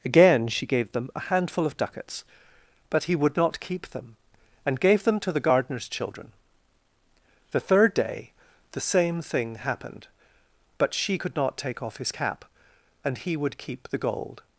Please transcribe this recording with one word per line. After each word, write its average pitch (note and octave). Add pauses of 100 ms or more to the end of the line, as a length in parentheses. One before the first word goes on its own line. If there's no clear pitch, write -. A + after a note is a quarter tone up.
Again C#3
she -
gave A#2+
them B2+
a -
handful F3+
of C#3+
ducats, - (680)
but D#3
he F3+
would D3
not E3
keep -
them, A#2 (500)
and C3+
gave G3
them G#3+
to F#3+
the D3+
Gardener's C3
children. - (1200)
The C3+
third G3
day G#2 (420)
the -
same E3+
thing A2+
happened, - (680)
but -
she -
could C3+
not C#3
take B2+
off A2+
his -
cap, - (580)
and C3+
he E3+
would C#3+
keep -
the C#3
gold. A2+ (180)